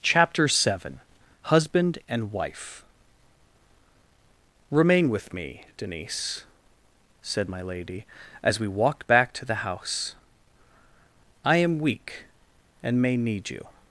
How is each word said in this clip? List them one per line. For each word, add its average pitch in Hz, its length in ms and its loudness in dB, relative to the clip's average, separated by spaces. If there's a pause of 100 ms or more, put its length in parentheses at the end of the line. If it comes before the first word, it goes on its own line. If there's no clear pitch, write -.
CHAPTER 165 440 4
seven 90 480 0 (460)
HUSBAND 160 560 2 (100)
AND 113 240 -4
WIFE - 540 -8 (1900)
"Remain 165 380 6
with 104 240 -4
me, 76 320 -10 (120)
Denise,' - 680 -8 (800)
said 95 300 -4
my 92 140 -8
lady, 90 420 -10 (380)
as 110 180 2
we 107 80 -2
walked 107 380 0
back 123 260 4
to - 140 -12
the 110 180 -4
house. - 500 -8 (1300)
'I 160 100 4
am 170 240 2
weak, - 460 -4 (560)
and 123 180 0
may 127 160 2
need 110 320 -2
you." 50 200 -12 (220)